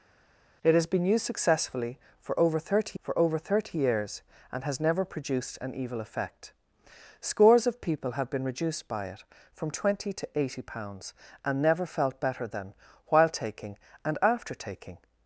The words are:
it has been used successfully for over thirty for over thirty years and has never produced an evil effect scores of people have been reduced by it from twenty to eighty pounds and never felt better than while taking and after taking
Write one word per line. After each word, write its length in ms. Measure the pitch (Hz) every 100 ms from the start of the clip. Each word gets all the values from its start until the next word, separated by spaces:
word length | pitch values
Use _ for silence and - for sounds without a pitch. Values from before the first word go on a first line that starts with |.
| _ _ _ _ _ _
it 120 | 165
has 120 | 165 165
been 200 | 185 180
used 180 | 220
successfully 720 | - 214 - 160 - 127 120 131 _ _
for 180 | - -
over 220 | 170 156
thirty 380 | - 202 208 -
for 180 | - -
over 220 | 170 156
thirty 380 | - 208 - 165
years 440 | 135 110 104 - _ - _
and 140 | 127
has 160 | 127 135
never 240 | 156 165
produced 520 | 185 160 139 131 - -
an 120 | 131
evil 280 | - 127 120
effect 520 | 107 - 95 _ - _ _ _ _ - - -
scores 460 | - - 214 240 240
of 140 | -
people 320 | - 156 131
have 180 | 123 131
been 140 | 135
reduced 440 | 131 120 165 156 -
by 180 | 107 95
it 160 | 98 - - -
from 180 | - 156
twenty 440 | - 202 202 208
to 160 | 190 -
eighty 280 | 151 135 -
pounds 500 | - 117 104 98 - _ - -
and 160 | 139 139
never 240 | 156 165
felt 360 | 175 - 135 -
better 260 | 135 123 117
than 260 | 107 95 - - - _
while 220 | 156 160
taking 480 | - 113 - 104 101 _ -
and 140 | 151 151
after 320 | 208 240 -
taking 420 | 127 - 92 - 87 _ _